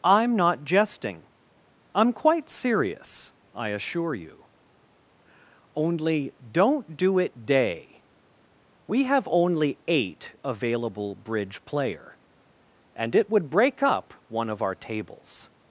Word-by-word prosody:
"I'm 220 +6 +6
not 175 -6 +3
jesting, 200 +7 0 0.7
I'm 225 +3 +5
quite 315 +6 +2
serious, 235 -4 -2 0.2
I 110 -3 -5
assure 150 - -3
you. 85 -8 -15 1.3
Only 155 -1 0 0.2
don't 200 - +2
do 185 +2 +3
it 125 -10 -3
day; 135 +2 0 0.8
we 250 +7 +2
have 270 0 +2
only 170 -4 +2
eight 125 - -1
available 115 -5 -3
bridge 105 -2 -6
player, 145 -2 -4 0.8
and 115 0 -3
it 210 - +5
would 205 -10 +2
break 255 - +3
up 275 - +1
one 115 0 -3
of 105 -1 -4
our 95 - 0
tables. 110 +3 -10
160 Hz, 115 wpm, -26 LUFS, -, 1.3 s, I'm